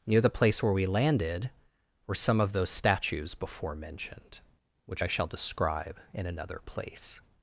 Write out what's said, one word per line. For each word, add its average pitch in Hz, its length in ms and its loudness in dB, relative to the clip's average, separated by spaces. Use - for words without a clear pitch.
Near 110 160 6
the 117 80 4
place - 320 4
where 107 120 2
we 95 120 2
landed, 101 640 0
were 98 80 -2
some 113 260 4
of 101 120 2
those 95 160 2
statues - 680 0
before 80 400 -8
mentioned, - 680 -12
which - 180 -4
I 92 60 0
shall 85 200 0
describe 78 720 -2
in 95 120 -4
another 82 400 -8
place. - 560 -6